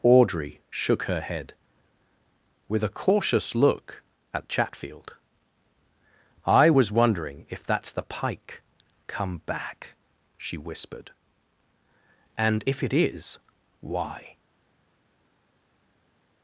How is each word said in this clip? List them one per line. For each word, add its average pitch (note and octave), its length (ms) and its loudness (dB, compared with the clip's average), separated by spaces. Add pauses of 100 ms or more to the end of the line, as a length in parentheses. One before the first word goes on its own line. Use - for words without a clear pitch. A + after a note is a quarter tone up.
Audrey G2+ 580 4 (100)
shook - 320 -2
her F2 180 -2
head, D#2+ 320 -8 (1120)
with G#2 160 0
a G#2 60 0
cautious - 640 0
look - 480 0 (320)
at - 160 -6
Chatfield. - 680 -6 (1300)
"I B2+ 280 6
was C3+ 200 4
wondering F#2 600 0
if - 160 -12
that's - 260 -4
the - 120 -6
Pike? - 580 -8 (460)
come F#2 380 -6
back!" - 500 -10 (420)
she - 200 -10
whispered. - 540 -10 (1300)
"And A2 300 0
if C3+ 160 -2
it A#2+ 100 -2
is B2+ 460 -2 (400)
why?" E2 540 -8 (2000)